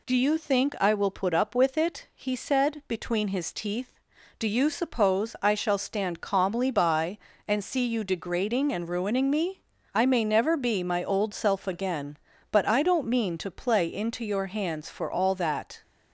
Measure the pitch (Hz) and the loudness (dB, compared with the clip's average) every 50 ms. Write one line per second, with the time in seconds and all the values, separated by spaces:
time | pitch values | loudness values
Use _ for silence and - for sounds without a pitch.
0 | _ - 254 247 247 285 311 320 - - 269 247 262 285 - - - 208 214 202 | _ 0 0 2 4 2 0 0 0 0 2 2 2 0 0 0 2 2 2 2
1 | 202 196 - - - 185 165 165 214 - - 247 262 262 - 311 320 339 330 - | 0 -2 -2 -2 -2 0 2 2 0 0 2 2 2 2 2 0 0 0 -2 -8
2 | - _ _ _ - 262 254 - - - 285 269 277 302 294 294 - _ 233 214 | -20 _ _ _ -6 -6 -6 -6 -2 0 2 2 2 2 0 -4 -8 _ -6 -6
3 | - - 233 214 214 196 190 185 165 - - - - 208 202 233 254 _ _ _ | -4 -2 -2 -2 0 -2 -2 -4 -4 -4 -8 -6 -6 -4 -4 -4 -6 _ _ _
4 | _ _ _ - - - _ _ 226 214 202 240 277 311 - - 349 - - - | _ _ _ -20 -20 -20 _ _ -4 -2 0 2 0 0 0 -2 -6 -6 0 2
5 | 214 190 185 190 214 226 - - - 208 214 208 - 226 202 196 - - - 214 | 2 4 4 2 -2 -4 -6 0 0 0 0 2 0 -2 -2 -2 -2 -6 -4 -2
6 | 196 180 170 - - - - 190 180 196 214 240 254 262 226 208 175 165 160 156 | -2 -2 -4 -6 -6 0 2 2 2 2 0 0 -2 0 2 2 2 4 2 2
7 | 160 170 214 - - - - _ _ - 208 208 190 - - 262 247 240 226 226 | 0 -2 -6 -12 -18 -20 -20 _ _ -2 -2 -2 -2 -4 -2 -2 -2 0 -2 -2
8 | 214 175 185 170 - 175 175 175 190 214 233 262 285 294 233 175 175 165 175 180 | 0 -2 -2 -2 -2 -2 -2 0 0 0 0 0 0 0 0 -2 -4 -2 -2 -2
9 | 180 202 226 254 269 277 285 302 330 370 381 _ _ _ _ _ _ _ _ 208 | 0 0 0 0 2 2 2 2 0 -2 -4 _ _ _ _ _ _ _ _ 2
10 | 247 262 262 233 220 214 214 220 240 302 330 302 240 247 220 185 175 180 180 175 | 2 4 4 2 2 4 4 4 4 4 0 2 0 0 0 0 0 0 -2 -2
11 | 170 110 190 196 208 208 - - - 208 196 190 - 196 175 170 196 190 175 147 | 0 0 0 0 0 -2 -2 -2 0 0 0 0 -2 -8 -4 -4 -2 -2 -2 -2
12 | 143 143 147 - _ _ _ _ _ _ - 208 - 160 214 262 294 359 359 330 | -4 -6 -10 -14 _ _ _ _ _ _ 2 2 2 4 2 2 4 4 2 2
13 | - 214 240 247 220 185 170 165 - 202 - - - 247 233 202 170 165 - 196 | 2 0 0 0 0 0 -2 -4 -6 -10 -10 -6 0 2 2 2 2 0 -2 -4
14 | 214 233 226 - 233 208 202 196 190 185 185 214 196 175 160 156 151 - - - | -4 -4 -4 -4 -4 -2 -2 -2 -2 -4 -4 -4 -2 -2 -4 -4 -8 -12 -8 -6
15 | 175 - - 160 190 190 190 180 175 160 147 131 98 _ - - _ _ _ _ | -6 -4 -2 0 0 0 0 0 0 -2 0 -2 -6 _ -18 -20 _ _ _ _
16 | _ _ | _ _